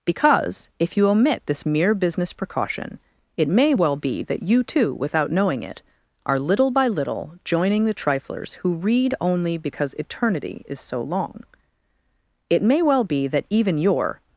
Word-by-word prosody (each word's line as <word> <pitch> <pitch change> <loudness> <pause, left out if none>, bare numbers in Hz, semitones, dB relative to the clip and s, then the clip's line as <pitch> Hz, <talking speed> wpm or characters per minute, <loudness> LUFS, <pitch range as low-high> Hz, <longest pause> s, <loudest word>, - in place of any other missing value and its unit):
Because, 285 +12 +2
if 165 +4 -2
you 200 0 +5
omit 235 +8 +3
this 145 +1 -4
mere 160 +8 +3
business 180 -2 -1
precaution, - - -5 0.4
it 155 -3 +1
may 265 - +4
well 165 - +2
be 140 -2 -4
that - - -5
you, 235 +6 +4
too, 250 0 0
without 150 +2 -1
knowing 185 -7 +1
it, - - -12 0.4
are 135 0 +1
little 195 - +2
by 265 0 +3
little 160 - -4
joining 195 +6 +1
the 215 - +1
triflers 140 -7 -4
who 180 -1 -1
read 240 +9 +1
only 175 -1 0
because 145 -3 -5
eternity 175 - -3
is - - -9
so - - -6
long. - - -4 1.1
It 170 - +3
may 265 +10 +4
well 275 -6 +4
be 140 -7 -1
that 145 +1 -1
even 205 -6 +2
your 195 +6 0
180 Hz, 165 wpm, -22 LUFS, 150-225 Hz, 1.1 s, you